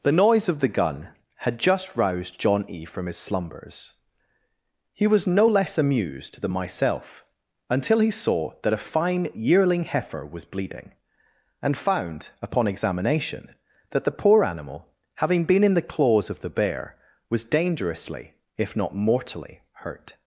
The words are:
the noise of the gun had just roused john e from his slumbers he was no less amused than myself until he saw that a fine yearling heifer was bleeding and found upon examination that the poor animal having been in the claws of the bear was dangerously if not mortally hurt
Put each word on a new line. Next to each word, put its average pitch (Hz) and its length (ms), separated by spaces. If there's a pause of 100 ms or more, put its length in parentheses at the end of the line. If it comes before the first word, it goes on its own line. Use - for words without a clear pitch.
the 165 200
noise 220 260
of 151 120
the 123 120
gun 80 360 (260)
had 120 240
just - 360
roused 92 440
john 101 280
e 85 180
from 90 200
his 87 140
slumbers - 760 (1000)
he - 120
was 214 220
no 185 180
less 202 340
amused 107 640
than 92 120
myself 92 720 (460)
until 135 260
he 220 140
saw 85 400 (100)
that 110 140
a 107 100
fine 175 480
yearling 175 520
heifer 107 380
was 80 220
bleeding - 480 (680)
and 139 120
found 95 540 (140)
upon 117 240
examination 101 840 (400)
that - 140
the - 160
poor 208 240
animal 78 440 (280)
having 170 300
been 185 180
in 202 100
the 175 160
claws 117 400
of 92 120
the 87 140
bear 87 400 (340)
was 113 140
dangerously 101 920 (240)
if - 180
not 101 180
mortally 107 680 (140)
hurt - 400 (180)